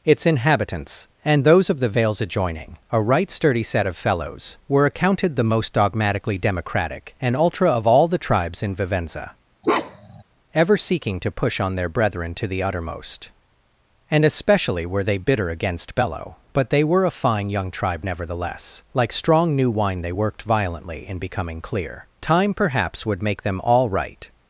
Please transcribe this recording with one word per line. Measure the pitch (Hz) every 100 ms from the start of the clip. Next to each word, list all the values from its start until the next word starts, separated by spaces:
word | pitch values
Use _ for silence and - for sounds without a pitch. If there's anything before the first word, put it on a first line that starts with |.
Its | - 151
inhabitants, | 170 147 143 135 - 82 71 - - _
and | 151 147
those | 139 180 196
of | 151
the | 123
vales | 110 110 104
adjoining, | 98 107 90 80 - - _
a | 113
right | 107 139 196
sturdy | - 156 117
set | 107 117
of | 98
fellows, | 90 117 90 76 - - - -
were | 139 143
accounted | - 180 196 185
the | 127
most | 113 113 -
dogmatically | 117 101 110 104 101 - 98
democratic | 107 92 - 107 80 71 - _
and | 127 127
ultra | 170 - 180
of | 120
all | 110 127 165
the | 175
tribes | - 107 85 85
in | 107
Vivenza; | 92 92 92 85 78 - _ _ _ - 349 - - - - - _ _
ever | 156 170 208
seeking | - 175 - 92
to | 104
push | - 131 -
on | 95 92
their | 87
brethren | 85 104 90 85
to | 87 101
the | 92
uttermost; | 95 92 82 - - - - _ _ _ _ _ _ _ _
and | 151 151
especially | - - 202 - 87 85
were | 98
they | 98 98
bitter | 90 131 87
against | 82 98 87 - -
Bello. | 120 76 92 - _
But | 139 127
they | 143
were | 151 180 185
a | -
fine | 127 107 101
young | 101 95
tribe, | - 98 85
nevertheless. | 95 85 85 87 85 - - - _
Like | 135 117
strong | - - 160 170
new | 139 127
wine | 107 101 92
they | 85
worked | 90 107 -
violently | 104 110 95 82 - 78
in | - 92
becoming | 92 - 85 82
clear. | - 107 73 60 - _
Time, | - 165 202
perhaps, | 190 190 123 90 -
would | 110 95
make | 104 101
them | 104 95
all | 117 120 123
right. | 90 65 - - _